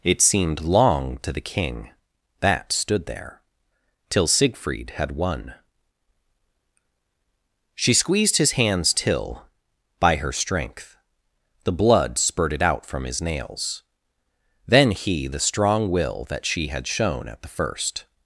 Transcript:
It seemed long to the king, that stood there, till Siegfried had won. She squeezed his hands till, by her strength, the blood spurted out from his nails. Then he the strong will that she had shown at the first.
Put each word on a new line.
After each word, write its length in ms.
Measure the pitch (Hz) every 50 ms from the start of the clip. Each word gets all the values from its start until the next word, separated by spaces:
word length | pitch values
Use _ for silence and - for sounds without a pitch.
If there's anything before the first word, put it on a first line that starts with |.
| -
It 160 | 87 87 -
seemed 420 | - - - 101 90 82 76 69
long 580 | 78 80 90 104 127 123 82 69 65 65 62 -
to 100 | - 80
the 100 | 67 -
king, 480 | - - - - 90 67 60 58 52 - _ _ _ _ _ _ _ _ _ _
that 320 | - 98 92 - - _
stood 340 | - - - - 104 98 76
there, 360 | - - - - - - _ _ _ _ _ _ _ _ _ _ _ _ _ _ _
till 160 | - 104 85
Siegfried 680 | 78 - - 139 131 - - - - 65 57 60 60 -
had 160 | - 76 69
won. 420 | 71 73 87 92 80 60 - - - _ _ _ _ _ _ _ _ _ _ _ _ _ _ _ _ _ _ _ _ _ _ _ _ _ _ _ _ _ _ _ _ _ _ _ _ _ _ _ _ _ _ _ _
She 180 | - - - 120
squeezed 440 | - - - 190 208 214 202 -
his 160 | - 156 - -
hands 400 | - 117 107 98 90 82 - -
till, 520 | - - 113 87 62 50 50 - - - _ _ _ _ _ _ _ _ _ _ _
by 160 | - 85 80
her 160 | 69 71 67
strength, 680 | - - - - 95 87 65 - - - - - - _ _ _ _ _ _ _ _ _ _ _ _ _ _
the 60 | 104
blood 460 | 90 80 101 117 117 95 67 60 60
spurted 460 | - - - - - 85 76 73 71 90
out 200 | 87 73 - -
from 200 | - - 69 65
his 180 | 64 64 -
nails. 600 | - 82 80 69 58 - 50 - - - - - _ _ _ _ _ _ _ _ _ _ _ _ _ _ _ _ _
Then 220 | - 113 135 147 120
he 380 | 92 - - 104 90 76 65
the 120 | 65 67 71
strong 520 | - - - - 104 101 107 110 110 95
will 340 | 87 87 78 60 50 50 - -
that 160 | - 60 -
she 200 | - - 87 78
had 200 | 69 71 65 64
shown 400 | - - - 113 95 71 60 55
at 160 | 57 55 _ -
the 40 |
first. 580 | - - - 82 58 - - - - _ - - _ _ _ _